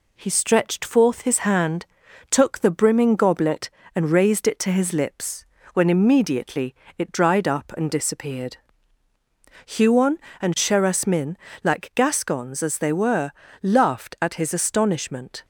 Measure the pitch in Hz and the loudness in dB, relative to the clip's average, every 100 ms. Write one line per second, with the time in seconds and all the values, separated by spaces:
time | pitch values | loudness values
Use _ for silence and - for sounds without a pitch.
0 | _ _ 196 - - 226 - - - 233 | _ _ -4 -4 2 0 0 -10 0 4
1 | 233 - 254 233 208 190 165 165 - _ | 4 2 -4 -2 0 0 0 -4 -8 _
2 | _ - _ - 269 - 214 170 214 226 | _ -20 _ 2 2 2 0 4 2 4
3 | 233 208 196 165 156 156 - _ - - | 2 4 2 2 -2 -2 -10 _ -8 -2
4 | 160 175 196 208 - - 196 185 180 170 | 2 4 4 2 -2 -2 -2 -2 0 -2
5 | 139 - - - _ _ - - 175 175 | -4 -6 -12 -12 _ _ -6 0 2 4
6 | 214 277 190 127 - 147 127 _ - - | 4 4 2 -4 -4 -6 -6 _ -20 -10
7 | 165 - 170 196 185 139 - - 156 147 | -8 0 2 2 0 -4 -6 -6 -4 -2
8 | - 156 147 131 127 - _ _ _ _ | -4 -8 -10 -8 -10 -12 _ _ _ _
9 | _ _ _ _ _ - - - 226 240 | _ _ _ _ _ -20 -14 0 4 4
10 | 262 320 - - 185 165 - 202 190 185 | 2 -2 -10 -6 -4 -2 0 2 2 0
11 | - 175 139 180 - - 180 151 - - | 0 -2 -2 -10 -16 -4 -2 -2 -2 0
12 | 269 - - 143 123 135 160 - 151 160 | 0 0 -4 -6 -6 -6 -6 -4 -2 -2
13 | 220 208 143 _ - - 190 240 202 123 | 0 -2 -4 _ -20 -8 0 2 2 -2
14 | - - 170 - 160 175 - 214 214 160 | -12 -6 -6 -4 -4 -2 -2 0 0 -2
15 | - 127 131 - | -6 -10 -12 -18